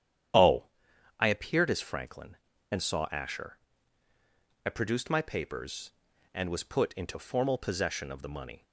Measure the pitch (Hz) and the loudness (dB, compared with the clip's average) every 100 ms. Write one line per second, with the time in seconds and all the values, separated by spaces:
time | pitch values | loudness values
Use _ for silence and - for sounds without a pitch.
0 | _ _ _ 110 90 62 - _ _ _ | _ _ _ 8 10 8 -4 _ _ _
1 | - - 110 104 - 160 170 101 - 69 | -20 -2 0 0 0 0 2 0 -2 -8
2 | 65 - 71 - _ _ _ 98 - 82 | -8 -12 -16 -18 _ _ _ -4 -2 -2
3 | 78 73 69 - - - _ _ _ _ | -2 -4 -6 -8 -10 -14 _ _ _ _
4 | _ _ _ _ _ _ 101 - 107 120 | _ _ _ _ _ _ -6 -2 0 0
5 | - 156 - 95 76 64 65 - - _ | 0 -2 0 -4 -4 -8 -8 -12 -14 _
6 | _ _ _ 90 90 85 - - 113 - | _ _ _ -6 -2 -2 -2 0 0 -2
7 | 90 - - 127 135 127 - 90 87 - | -8 -10 -4 0 0 0 -2 0 -2 -2
8 | 69 69 71 73 64 - _ | -8 -8 -8 -8 -10 -14 _